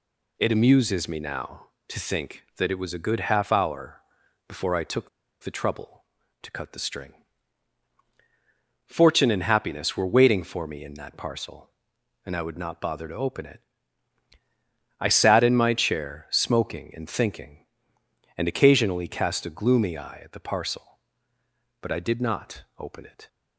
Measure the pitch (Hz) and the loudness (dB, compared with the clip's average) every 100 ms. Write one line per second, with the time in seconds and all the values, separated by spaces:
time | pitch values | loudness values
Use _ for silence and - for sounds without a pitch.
0 | _ _ _ _ 113 110 120 135 110 95 | _ _ _ _ 2 4 6 6 4 -2
1 | - 80 73 67 62 69 - _ _ - | -4 -6 -6 -8 -8 -14 -20 _ _ -12
2 | - 90 69 - _ - 90 92 92 87 | -4 -4 -4 -14 _ -4 -2 -2 -4 -4
3 | 107 113 - 107 104 107 87 69 65 - | -2 -2 2 0 2 2 2 -4 -12 -18
4 | _ _ _ _ _ - 92 87 80 127 | _ _ _ _ _ -4 0 0 -2 -6
5 | - _ _ _ - - 104 - - - | -8 _ _ _ -10 -2 -2 -4 -12 -20
6 | _ _ _ _ - - 76 - - - | _ _ _ _ -14 -12 -10 -10 -10 -10
7 | 65 _ _ _ _ _ _ _ _ _ | -14 _ _ _ _ _ _ _ _ _
8 | _ _ _ _ _ _ _ _ _ - | _ _ _ _ _ _ _ _ _ 6
9 | 165 160 123 101 87 107 87 73 76 - | 6 6 2 2 2 2 2 -6 -6 -4
10 | 92 117 131 101 85 90 80 73 73 73 | 2 6 6 6 -2 -8 -8 -10 -12 -14
11 | 71 - 78 69 - 73 - _ _ _ | -14 -10 -10 -10 -14 -16 -20 _ _ _
12 | _ _ 98 87 82 82 87 82 87 78 | _ _ -8 -6 -6 -8 -10 -6 -8 -6
13 | 80 90 131 - 76 - _ _ _ _ | -10 -6 -6 -6 -14 -18 _ _ _ _
14 | _ _ _ _ _ _ _ _ _ _ | _ _ _ _ _ _ _ _ _ _
15 | 101 - 110 110 120 123 117 117 - 82 | 0 4 6 8 6 4 2 0 -2 -2
16 | 71 73 - - - 117 110 78 73 80 | -6 -12 -6 -4 2 2 2 -6 -12 -14
17 | 80 - 113 - 69 76 _ _ _ _ | -8 -2 -2 -2 -16 -20 _ _ _ _
18 | _ _ _ - 85 - 143 139 107 90 | _ _ _ -4 -4 6 6 6 2 -2
19 | 87 - 90 - 87 80 107 127 98 78 | -6 -4 -2 -2 -8 -2 2 2 2 -4
20 | 69 69 76 - - 95 85 - _ _ | -12 -16 -16 -16 -6 -6 -6 -10 _ _
21 | _ _ _ _ _ _ _ _ - 82 | _ _ _ _ _ _ _ _ -6 -4
22 | 90 117 123 101 - - - _ 73 - | -2 -2 0 -2 -6 -18 -20 _ -14 -14
23 | 71 - - _ _ | -20 -20 -20 _ _